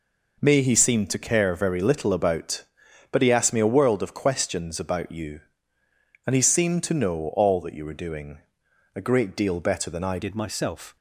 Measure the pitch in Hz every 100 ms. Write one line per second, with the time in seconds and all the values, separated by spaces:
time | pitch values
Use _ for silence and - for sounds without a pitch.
0 | _ _ _ _ 143 143 131 110 - 117
1 | 101 101 - 113 98 85 98 90 101 139
2 | 107 90 87 82 - - - _ _ -
3 | _ 135 127 120 - 117 110 131 135 101
4 | 95 - 139 131 - 87 85 82 82 87
5 | - 80 78 73 _ _ _ _ _ _
6 | _ _ - 131 127 - 175 175 - 165
7 | 101 82 78 - 101 92 80 - 76 78
8 | 87 76 71 71 _ _ _ _ _ -
9 | 95 127 98 92 101 87 98 92 - 82
10 | 95 92 101 104 107 - 131 82 - _